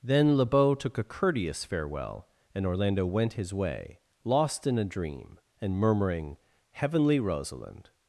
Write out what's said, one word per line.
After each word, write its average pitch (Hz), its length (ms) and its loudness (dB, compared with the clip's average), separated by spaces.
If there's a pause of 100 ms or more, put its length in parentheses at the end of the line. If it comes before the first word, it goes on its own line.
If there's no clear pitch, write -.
Then 147 320 6
Le 135 100 4
Beau 139 300 4
took 131 240 -4
a 113 60 -2
courteous 113 600 -2
farewell, 73 640 -6 (260)
and 98 120 -2
Orlando 95 400 2
went 110 280 0
his 92 180 -6
way, 80 480 -6 (240)
lost 143 420 0
in 123 120 2
a 107 60 0
dream, 80 560 -8 (200)
and 95 160 -4
murmuring 95 640 0 (340)
"Heavenly 147 480 0
Rosalind!" 71 680 -6 (180)